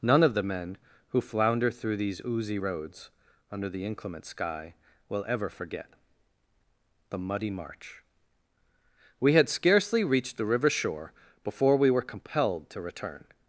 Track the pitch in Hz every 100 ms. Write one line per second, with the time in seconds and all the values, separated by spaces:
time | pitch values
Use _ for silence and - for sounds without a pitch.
0 | 117 147 160 104 98 92 87 95 _ _
1 | _ 127 - 107 110 117 120 117 110 104
2 | 101 92 123 113 104 104 95 85 78 -
3 | - _ _ _ _ 101 98 92 101 107
4 | 101 82 - - 87 78 80 - _ _
5 | _ 101 101 120 101 - 85 85 - _
6 | _ _ _ _ _ _ _ _ _ _
7 | _ 95 92 101 110 95 78 - - -
8 | _ _ _ _ _ _ _ _ _ _
9 | _ _ 135 160 143 - 170 202 - 233
10 | 185 131 - - 107 120 143 - 104 78
11 | 80 _ - _ - - 135 139 139 127
12 | - 101 - 156 117 85 - - 87 -
13 | 90 73 - _